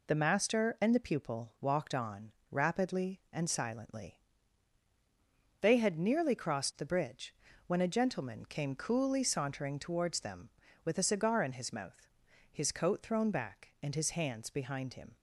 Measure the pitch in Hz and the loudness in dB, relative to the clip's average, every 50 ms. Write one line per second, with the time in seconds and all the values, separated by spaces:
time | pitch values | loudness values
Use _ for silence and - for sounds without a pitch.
0 | _ - 151 156 151 156 185 202 - - - 220 220 226 226 _ 202 220 233 240 | _ 0 2 2 4 4 4 2 2 2 2 2 2 0 2 _ 4 4 4 4
1 | - - 170 139 - - 117 117 120 117 _ _ 131 139 139 151 - - - 131 | 2 2 -2 -2 0 -2 -6 -6 -6 -10 _ _ 0 2 2 2 0 0 -2 -2
2 | 117 107 101 98 110 107 _ _ _ _ - 139 143 160 - - 190 180 185 185 | -2 -2 -6 -10 -12 -16 _ _ _ _ 0 2 2 2 2 2 0 0 0 -2
3 | 185 185 190 - _ _ - 165 170 165 - - 127 117 113 113 107 - - 110 | -2 -2 -6 -10 _ _ -4 -2 0 0 0 -2 -2 -4 -6 -8 -12 -10 -10 -10
4 | 98 80 - _ _ _ _ _ _ _ _ _ _ _ _ _ _ _ _ _ | -10 -12 -16 _ _ _ _ _ _ _ _ _ _ _ _ _ _ _ _ _
5 | _ _ _ _ _ _ _ _ _ _ _ _ - 202 247 240 220 208 165 156 | _ _ _ _ _ _ _ _ _ _ _ _ 6 6 6 8 6 2 2 2
6 | 175 208 269 339 339 302 226 - - 175 147 139 131 - - - 156 139 175 185 | 2 2 2 2 2 0 0 0 0 -2 0 0 -2 -4 -4 -6 -4 0 0 0
7 | 156 117 - - - - _ _ - - - - _ - 175 180 180 180 170 233 | 0 -2 -6 -12 -16 -16 _ _ -20 -20 -20 -20 _ -2 2 2 2 2 2 2
8 | 247 254 - - 139 123 110 113 - _ - - 147 139 135 - - - 233 254 | 2 2 0 -2 -6 -6 -8 -10 -12 _ -4 -4 -2 -2 -4 -4 -2 0 2 2
9 | 269 269 269 269 247 - - 175 147 139 139 - 147 139 143 143 - - 170 170 | 2 2 2 0 0 0 0 0 -2 -2 -2 -4 -4 -4 -4 -6 -6 -4 -2 0
10 | 175 170 - - - 104 95 90 87 - _ _ _ - - _ _ 165 160 - | 0 -2 -2 -4 -6 -6 -10 -10 -14 -18 _ _ _ -20 -20 _ _ -2 0 0
11 | 185 - 214 196 214 220 233 226 165 135 127 131 120 - - 110 95 78 - - | 2 2 2 2 2 2 4 2 2 0 -2 -6 -8 -6 -6 -8 -8 -10 -14 -20
12 | - _ _ _ _ _ - - - _ _ - 147 - - - 170 175 208 - | -20 _ _ _ _ _ -20 -20 -20 _ _ -2 -2 -2 0 2 2 2 0 0
13 | - - 226 220 220 214 185 143 117 101 - _ - - _ _ - 143 - 156 | -2 -2 0 0 2 2 0 0 -4 -4 -10 _ -20 -20 _ _ -6 -4 -2 -2
14 | 156 - - 170 165 139 117 110 113 - _ 143 127 120 139 131 131 127 - - | -2 -2 -2 -2 -2 -2 -4 -6 -10 -4 _ -4 -4 -2 -4 -4 -4 -6 -8 -12
15 | - - - _ | -16 -16 -18 _